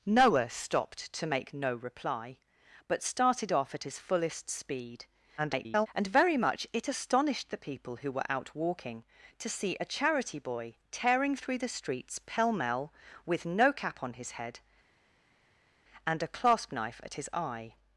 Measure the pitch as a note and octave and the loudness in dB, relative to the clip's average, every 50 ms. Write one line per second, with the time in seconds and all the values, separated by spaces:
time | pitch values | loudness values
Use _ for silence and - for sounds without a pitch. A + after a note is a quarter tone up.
0 | _ G3+ G#3+ B3 C4 A#3+ E3+ C3 A#2 B2 - - - - - C#3 - _ - - | _ 4 6 8 8 8 8 6 4 2 -4 -10 -6 0 0 0 0 _ -8 -14
1 | - - - - E3+ D#3+ C#3+ C3 - - - C#3 C#3 C3 B2 A#2 A#2+ A#2+ _ - | -14 -10 -6 -4 -2 0 -2 -2 -2 -6 -6 -2 -2 -2 -2 -2 -6 -10 _ -6
2 | - D#3 C3+ A2+ A2+ B2 C3 _ _ _ _ _ _ - - - _ - F3+ - | -4 -4 -4 -4 -6 -10 -14 _ _ _ _ _ _ -20 -20 -20 _ -2 -2 -2
3 | - - - - B3+ B3+ B3 - A3+ F#3 F#3 C#3+ C3+ - - D3 - C#3 - - | -2 -4 0 4 4 4 4 2 0 2 2 2 2 0 -6 -8 -8 -8 -10 -10
4 | - - F#3+ F3 E3 D#3+ - - - - - - - - C#3+ B2+ A#2+ A#2+ A#2+ - | -2 0 2 2 2 0 -4 -6 -8 -8 -8 -8 -6 -6 -6 -6 -6 -10 -12 -14
5 | - _ _ _ _ _ - - D3+ D3+ C#3 C3+ - A2+ D#3 G#3+ A3 - - - | -16 _ _ _ _ _ -4 -4 -2 0 0 -2 -2 0 2 2 2 2 0 -2
6 | G3+ F#3+ G3 C4+ E4+ F4+ D#4+ B3+ G3+ C3+ - - - - - A#3 - - C4 - | -2 4 6 6 6 6 4 4 2 2 0 0 -6 -4 -4 -4 -2 -2 -4 -4
7 | - _ B3+ B3+ D4 D4+ A#3+ - - _ - - - D#3 C#3 A#2+ _ B2+ B2 A2+ | -2 _ 4 4 4 4 0 -2 -4 _ -8 -8 -6 -8 -10 -8 _ -10 -10 -4
8 | - C#3+ B2 C3 - - C#3 C3 - - - D3+ D#3+ E3+ F3+ - - B2+ A2+ A2+ | -4 -4 -2 -2 -2 0 -2 -2 -4 -6 -6 -2 -2 -2 -2 -4 -8 -10 -10 -10
9 | - _ _ - - - _ _ - A3+ - - - F#3+ D#3 - - - - - | -14 _ _ -20 -20 -20 _ _ -8 -8 -6 -2 -2 -4 -2 -4 -4 -6 -2 0
10 | C4+ D#4 D#4+ C#4 A#3+ - - C#3+ _ B2+ A#2+ A#2 A#2 A#2 - _ _ _ - - | 2 2 2 2 0 -2 -8 -8 _ -4 -4 -4 -6 -8 -12 _ _ _ -10 0
11 | - B3 B3 C4 C#4 C#4 C#4 B3+ - - B3+ B3 B3+ A#3 - - - - C3 B2+ | 2 4 4 4 4 0 0 -2 -2 -4 -2 -2 -2 -4 -6 -6 -4 -4 -4 -4
12 | - - - - _ - - - A3+ A#3 A3+ F3+ B2+ A#2+ A#2+ B2+ C#3+ D3+ _ - | -6 -10 -12 -12 _ -4 0 2 2 2 2 0 0 0 0 -2 -2 -6 _ -20
13 | - - - - _ - F3 D#3 - E3+ F3 G3+ A#3+ C#4 C4+ - - E3+ - - | -20 -20 -20 -14 _ -2 -2 -2 0 -2 4 4 4 4 4 0 -6 -6 -4 -4
14 | C3+ B2 A#2 B2 B2 - - - A#2 A#2+ - - _ _ _ _ _ _ _ _ | -8 -8 -6 -8 -12 -12 -10 -8 -10 -10 -10 -14 _ _ _ _ _ _ _ _
15 | _ _ _ _ _ _ _ _ _ _ _ _ _ _ _ _ _ _ - - | _ _ _ _ _ _ _ _ _ _ _ _ _ _ _ _ _ _ -20 -4
16 | _ D#3+ D#3+ D#3+ E3+ - - - - A#3+ A#3 G#3 - - C#3+ B2 A2 A2+ - - | _ 0 0 0 -2 -6 -6 2 6 6 6 6 2 -6 -4 -4 -4 -6 -8 -12
17 | - - - - C#3+ - - E3+ E3+ C#3 A#2+ A2+ A2+ A2+ - _ _ _ _ | -14 -10 -10 -8 -8 -4 -4 -4 -4 -4 -6 -8 -10 -14 -18 _ _ _ _